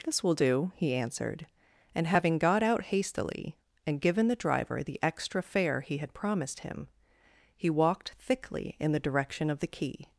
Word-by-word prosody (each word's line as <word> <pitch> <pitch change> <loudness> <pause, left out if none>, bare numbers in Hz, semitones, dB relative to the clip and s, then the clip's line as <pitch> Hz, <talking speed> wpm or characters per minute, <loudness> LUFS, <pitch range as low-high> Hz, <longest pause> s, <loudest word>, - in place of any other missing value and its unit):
"This 320 -7 +1
will 175 -3 +4
do," 145 +3 +3
he 155 -9 0
answered, 135 +6 -4 0.5
and 165 0 0
having 170 -2 +4
got 180 +7 +5
out 225 +1 +3
hastily 195 -4 -3 0.3
and 145 -2 -2
given 200 +8 +4
the 245 - +3
driver 235 - -1
the - - -8
extra 185 -4 0
fare 180 -7 +1
he 145 -1 -4
had 145 -3 -8
promised 195 -10 -2
him, - - -10 0.7
he 170 - 0
walked 160 +3 +2
thickly 260 0 -4
in 155 0 +1
the 150 - +2
direction 145 +2 0
of 145 -1 -2
the 175 - -2
quay. 155 -5 -7
165 Hz, 175 wpm, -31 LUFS, 150-190 Hz, 0.7 s, got